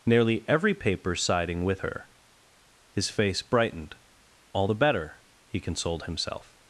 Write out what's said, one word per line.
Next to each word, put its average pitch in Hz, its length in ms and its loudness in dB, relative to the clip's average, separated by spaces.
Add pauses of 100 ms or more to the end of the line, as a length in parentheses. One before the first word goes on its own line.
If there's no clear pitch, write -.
"Nearly 117 440 4
every 165 240 2
paper 92 420 -2
siding 87 480 0
with 95 180 0
her!" - 300 -8 (840)
His - 180 -2
face 98 320 0
brightened. 95 540 0 (580)
"All 98 140 0
the 107 100 0
better," 107 480 0 (240)
he 90 140 -4
consoled 85 420 -4
himself. - 540 -8 (120)